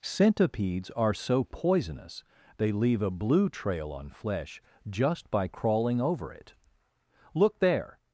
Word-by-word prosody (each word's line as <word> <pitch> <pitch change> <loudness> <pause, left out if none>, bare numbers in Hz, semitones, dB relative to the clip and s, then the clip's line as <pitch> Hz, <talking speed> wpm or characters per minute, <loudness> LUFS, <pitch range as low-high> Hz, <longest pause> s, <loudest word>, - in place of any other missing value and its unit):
Centipedes 120 - +2
are 110 -2 +1
so 125 +5 +1
poisonous 170 - -2 0.3
they 110 0 +1
leave 115 +1 +2
a 105 - +1
blue 130 - +2
trail 80 - -5
on 70 0 -11
flesh - - -7 0.3
just 135 - -1
by 100 -3 +1
crawling 115 +4 0
over 170 +6 -2
it. - - -20 0.8
Look 200 +7 +3
there!" 185 -2 +1
115 Hz, 135 wpm, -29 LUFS, -, 0.8 s, Look